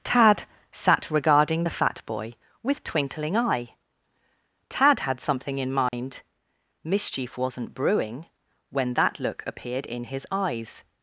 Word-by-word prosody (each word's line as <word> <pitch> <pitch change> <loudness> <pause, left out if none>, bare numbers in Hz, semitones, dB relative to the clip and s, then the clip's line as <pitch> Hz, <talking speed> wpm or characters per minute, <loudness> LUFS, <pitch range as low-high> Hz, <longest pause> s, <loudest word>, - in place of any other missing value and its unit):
Tad 225 -4 +6 0.3
sat - - +3
regarding 155 +2 +4
the 170 -1 0
fat - - 0
boy 110 +1 -6 0.3
with 280 +4 -1
twinkling 150 +5 -2
eye. 125 - 0 0.9
Tad 285 +1 +5
had 130 -2 -2
something 135 -1 -2
in 130 0 -2
mind. 125 -1 -2 0.6
Mischief 155 -9 0
wasn't 125 -1 -4
brewing 135 - -1 0.4
when 130 -2 -1
that - - +2
look - - -4
appeared 125 +2 -5
in 120 0 -6
his 135 +2 -6
eyes. 135 - -3
135 Hz, 130 wpm, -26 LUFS, 125-165 Hz, 0.9 s, Tad